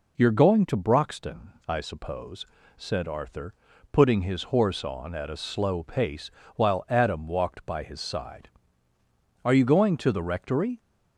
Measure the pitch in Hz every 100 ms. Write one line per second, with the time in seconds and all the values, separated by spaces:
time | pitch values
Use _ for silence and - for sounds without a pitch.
0 | _ - 120 107 160 220 185 113 95 131
1 | 151 - 80 82 - - - 80 - -
2 | - 64 - - - _ _ _ - 98
3 | 85 76 69 78 82 _ _ _ _ -
4 | 135 104 92 90 - 127 104 90 71 64
5 | 78 82 73 78 - - 98 90 80 -
6 | 104 73 - _ - - 107 92 - 120
7 | 120 80 78 87 90 - - 80 73 73
8 | - 82 - - - _ _ _ _ _
9 | _ _ _ _ 123 135 127 165 214 165
10 | 139 95 85 90 - 135 233 240 _ _
11 | _